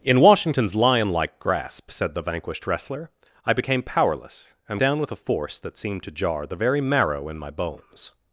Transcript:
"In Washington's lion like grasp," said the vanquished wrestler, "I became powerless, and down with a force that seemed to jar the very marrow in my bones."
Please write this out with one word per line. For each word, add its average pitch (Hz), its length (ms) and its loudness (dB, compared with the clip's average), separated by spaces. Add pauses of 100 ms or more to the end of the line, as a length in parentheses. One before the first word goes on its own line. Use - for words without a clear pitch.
"In 127 160 6
Washington's 147 540 6
lion 113 380 4
like 80 260 -2
grasp," 80 540 -4
said 82 240 -4
the 85 80 -4
vanquished 82 420 -6
wrestler, 135 460 -6 (340)
"I 117 80 2
became 127 300 0
powerless, - 680 -2 (160)
and 104 140 -2
down 139 220 2
with 147 140 -4
a - 100 -12
force 78 380 -4
that - 160 -10
seemed 101 260 -6
to - 80 -12
jar 78 340 -2
the 87 120 -8
very 127 240 0
marrow 87 480 0
in 80 100 -8
my 76 100 -10
bones." - 600 -8 (220)